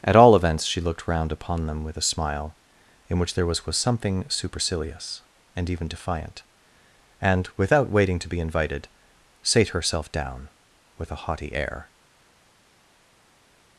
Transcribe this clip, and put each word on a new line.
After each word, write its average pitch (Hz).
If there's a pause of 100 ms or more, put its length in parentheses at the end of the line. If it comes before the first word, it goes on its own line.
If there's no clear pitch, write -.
At 98
all 113
events, 82
she -
looked 85
round 80
upon 82
them 76
with 78
a -
smile, 76 (520)
in 90
which 87
there 90
was 85
was -
something 104
supercilious, - (340)
and 87
even 85
defiant; 80 (800)
and, 92
without 127
waiting 95
to 82
be 85
invited, 80 (560)
sate -
herself 82
down, 67 (480)
with -
a -
haughty 80
air. - (1900)